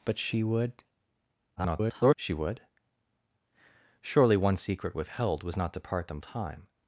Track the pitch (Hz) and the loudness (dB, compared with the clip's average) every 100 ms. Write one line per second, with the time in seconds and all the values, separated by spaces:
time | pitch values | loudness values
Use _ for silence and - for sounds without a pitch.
0 | - 110 - 113 110 113 123 - _ _ | -4 -4 -2 -2 0 0 -2 -6 _ _
1 | _ _ _ _ _ - 90 82 110 - | _ _ _ _ _ -6 -4 0 -2 4
2 | 123 151 - 78 78 117 _ _ _ _ | 4 4 0 -4 -4 -6 _ _ _ _
3 | _ _ _ _ _ _ _ _ _ _ | _ _ _ _ _ _ _ _ _ _
4 | - 151 123 101 98 95 - 95 87 - | 0 4 6 6 4 2 -2 -4 -4 -6
5 | 76 - 113 80 87 95 87 - - 90 | -6 -2 -2 -2 -4 -4 -4 -6 -6 -6
6 | 85 76 - 120 87 78 92 _ | -6 -12 -10 -8 -8 -10 -20 _